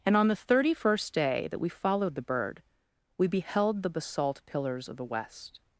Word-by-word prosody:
And 200 Hz, +2 st, +6 dB
on 210 Hz, +1 st, +7 dB
the 215 Hz, -, +4 dB
thirty 265 Hz, -, +4 dB
first 215 Hz, -, +1 dB
day 140 Hz, -5 st, +1 dB
that -, -, -6 dB
we 170 Hz, -, -1 dB
followed 195 Hz, -2 st, 0 dB
the 135 Hz, -, -5 dB
bird, 125 Hz, 0 st, -3 dB, 0.6 s
we 185 Hz, -, +5 dB
beheld 200 Hz, +3 st, 0 dB
the 185 Hz, -, -1 dB
basalt 150 Hz, -3 st, -2 dB
pillars 130 Hz, -3 st, -4 dB
of -, -, -11 dB
the 125 Hz, -, -7 dB
West. 110 Hz, -2 st, -8 dB
180 Hz, 195 wpm, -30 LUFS, 135-205 Hz, 0.6 s, on